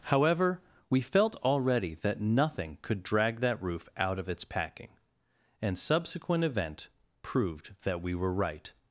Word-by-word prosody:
However, 170 +6 +4 0.3
we 130 0 +4
felt 200 - +4
already 125 - +2
that 105 +6 -2
nothing 110 - +1
could 100 -5 -3
drag 110 +4 +2
that 120 -3 +1
roof 85 -2 -5
out 95 0 0
of 95 - -6
its 90 - -3
packing, - - -5 0.7
and 100 -4 -1
subsequent 165 - +1
event 100 - -3 0.3
proved 80 +5 -2
that 90 -3 -2
we 90 0 -3
were 90 +1 0
right. 90 -6 -3
105 Hz, 150 wpm, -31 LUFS, 90-140 Hz, 0.7 s, However